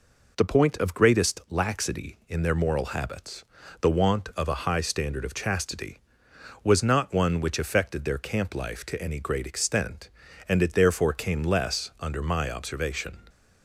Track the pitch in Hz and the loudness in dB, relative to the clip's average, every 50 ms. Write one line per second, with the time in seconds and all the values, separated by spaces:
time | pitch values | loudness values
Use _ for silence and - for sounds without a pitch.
0 | _ _ _ _ _ _ _ - - - - 135 147 151 - - - 90 - - | _ _ _ _ _ _ _ 0 0 4 6 4 4 4 2 0 -4 -4 4 6
1 | 107 117 120 107 85 - - - - _ 82 87 92 107 104 - - - - - | 6 6 8 6 2 0 -2 -6 -14 _ -2 -2 0 -2 -2 -4 -6 -6 -6 -6
2 | - 69 - _ _ _ 85 82 82 82 82 82 82 80 78 71 65 - - 80 | -10 -12 -16 _ _ _ -4 -2 0 0 2 2 2 2 0 0 -2 -2 -4 -6
3 | 65 - - - _ - - - - _ _ - - - - - - 85 82 85 | -6 -6 -8 -14 _ -16 -16 -16 -18 _ _ -20 -20 -20 -6 2 2 4 4 6
4 | 95 98 101 104 101 - - - 82 80 73 - - 87 85 85 85 - - - | 4 4 4 2 -2 -8 -6 -4 -2 -2 -2 -2 -2 -2 0 0 -2 -2 -4 -2
5 | 76 73 - - - - - - - 113 98 90 - - - - - - - _ | -4 -2 -4 -4 -6 -6 -8 -6 -4 -4 -4 -4 -4 -8 -8 -10 -12 -12 -14 _
6 | _ _ _ _ _ _ _ - - - - - _ 104 104 92 107 117 127 139 | _ _ _ _ _ _ _ -20 -20 -20 -20 -2 _ 4 6 6 6 4 4 2
7 | 131 - - 92 92 87 85 82 80 80 - - 78 - - 101 92 - - - | 2 2 2 2 4 4 2 2 0 -2 -2 -4 -6 2 2 0 0 2 -8 -6
8 | 69 73 69 67 - - - 107 98 - - 67 64 58 57 - - - - - | -4 -4 -4 -4 -4 -4 -4 -4 -4 -4 -4 -8 -6 -6 -8 -12 -10 -10 -8 -6
9 | - 78 76 71 67 - 71 67 64 69 - - - - - 110 65 - - - | -6 -6 -6 -6 -4 -4 -4 -4 -4 -8 -6 -4 -4 0 0 -2 -2 -4 -10 -16
10 | - - _ - - - - - - - 95 92 87 85 - 95 92 90 - - | -18 -20 _ -20 -20 -20 -20 -16 -4 0 2 2 2 2 4 6 6 6 6 4
11 | 90 78 73 - - - 85 76 73 82 98 90 64 57 - - - - _ _ | 0 0 0 -2 -4 -4 -2 -2 0 0 0 0 0 -2 -4 -6 -6 -8 _ _
12 | - 80 71 69 73 78 87 82 73 65 60 62 64 - 71 69 78 73 69 - | -8 -6 -4 -4 -2 -2 -2 -2 -2 -4 -6 -8 -8 -10 -6 -4 -4 -4 -4 -6
13 | - - - - - - _ _ _ _ _ _ | -8 -10 -12 -16 -20 -20 _ _ _ _ _ _